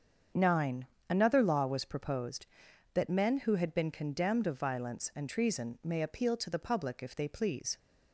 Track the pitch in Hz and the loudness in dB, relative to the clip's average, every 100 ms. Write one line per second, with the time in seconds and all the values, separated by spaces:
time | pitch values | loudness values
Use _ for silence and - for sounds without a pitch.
0 | _ _ _ 175 185 165 143 127 131 _ | _ _ _ 2 4 4 0 -4 -8 _
1 | - 185 220 277 208 147 135 135 - 147 | -2 2 6 6 6 4 2 -2 -4 -8
2 | - 135 123 - - - - - _ - | -4 -4 -4 -10 -16 -20 -20 -20 _ -2
3 | - 185 208 269 - 202 170 170 160 - | 0 2 2 2 2 2 2 0 -2 -2
4 | 151 143 180 233 196 135 143 127 120 117 | -4 0 2 2 0 0 -2 -2 -4 -6
5 | - - 143 - 233 180 117 120 165 165 | -8 -8 -6 0 0 0 -6 -6 -4 -2
6 | 156 - 240 233 - 165 - 233 139 - | -2 0 0 0 -2 -6 -2 -2 -2 -6
7 | 127 - 147 - 214 131 - - _ _ | -8 -4 -6 -2 -2 -2 -6 -8 _ _
8 | _ | _